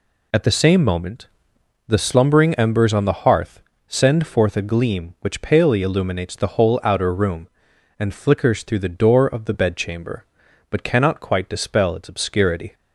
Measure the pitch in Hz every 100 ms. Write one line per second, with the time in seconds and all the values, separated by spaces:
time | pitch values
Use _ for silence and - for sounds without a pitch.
0 | _ _ _ 107 - - 151 185 127 87
1 | 87 117 - _ _ _ _ _ - 107
2 | - 123 135 151 160 160 113 113 113 107
3 | 101 - - 92 82 - _ _ _ -
4 | 131 160 156 - 107 107 98 113 123 95
5 | 85 - 101 - - 156 170 107 95 95
6 | 92 90 90 - 101 - 113 123 110 95
7 | 90 90 101 82 82 _ _ _ _ _
8 | 104 - - 147 127 107 - 107 92 87
9 | 110 123 135 120 110 101 90 87 - 85
10 | 85 - _ _ _ _ _ - - 123
11 | 143 - - 95 98 101 - 110 92 85
12 | - - - 104 95 85 90 _ _